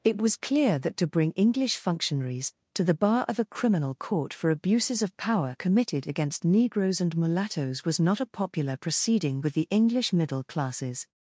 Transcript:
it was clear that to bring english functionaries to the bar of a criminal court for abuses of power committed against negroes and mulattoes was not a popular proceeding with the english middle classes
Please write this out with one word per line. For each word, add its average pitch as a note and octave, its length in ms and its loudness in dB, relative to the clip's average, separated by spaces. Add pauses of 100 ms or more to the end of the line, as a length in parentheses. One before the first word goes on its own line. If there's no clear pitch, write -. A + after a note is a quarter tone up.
it A3 140 2
was A3 180 0
clear C4+ 440 0
that C3+ 180 -4
to F3+ 80 0
bring D#3+ 280 0
english A#3 440 2
functionaries C3+ 760 -4 (180)
to F#3+ 100 0
the E3+ 120 4
bar G#3+ 320 2
of A3+ 100 -4
a A3+ 80 0
criminal D#3+ 480 0
court D3+ 400 -4
for - 160 0
abuses G#3+ 540 0
of F#3+ 120 -6
power F3 440 -2
committed F#3 480 0
against D3 360 -2
negroes F#3+ 560 2
and E3+ 160 0
mulattoes E3 680 -2
was D#3+ 140 0
not F3 200 2
a C4 60 -2
popular D3+ 520 -4
proceeding D#3 640 0
with D3 120 -2
the D#3+ 160 0
english A3+ 420 2
middle D#3 300 0
classes B2+ 640 -6 (240)